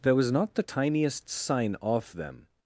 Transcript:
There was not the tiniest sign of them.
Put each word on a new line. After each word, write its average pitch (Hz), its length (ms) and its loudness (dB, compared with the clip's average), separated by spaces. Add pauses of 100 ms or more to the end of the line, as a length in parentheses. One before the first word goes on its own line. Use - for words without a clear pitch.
There 131 120 6
was 127 160 4
not 165 240 0
the 214 80 0
tiniest 147 680 -2
sign 117 520 -2
of 110 340 -2
them. 71 360 -12 (160)